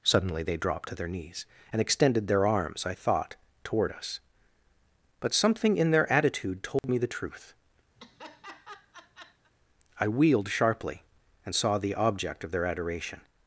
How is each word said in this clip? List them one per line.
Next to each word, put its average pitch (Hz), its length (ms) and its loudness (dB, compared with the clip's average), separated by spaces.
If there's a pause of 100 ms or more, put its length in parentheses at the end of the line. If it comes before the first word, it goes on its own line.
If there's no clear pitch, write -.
Suddenly 90 380 2
they 82 160 -2
dropped 80 320 -2
to - 60 -8
their 87 120 -6
knees 85 380 -8 (260)
and 110 80 0
extended 113 480 2
their 98 200 4
arms 90 380 0
I 92 100 -4
thought - 400 0 (280)
toward 98 280 0
us; - 300 -10 (1000)
but - 140 -2
something 214 420 2
in 165 140 2
their 156 220 4
attitude 127 500 0
told 131 300 -2
me 123 80 2
the 120 100 0
truth. - 460 -10 (2500)
I 104 120 0
wheeled 120 400 4
sharply 110 560 0 (400)
and 95 100 -8
saw 104 220 2
the 98 180 -2
object 98 480 -2
of 78 80 -10
their 87 140 0
adoration. 85 560 -6 (260)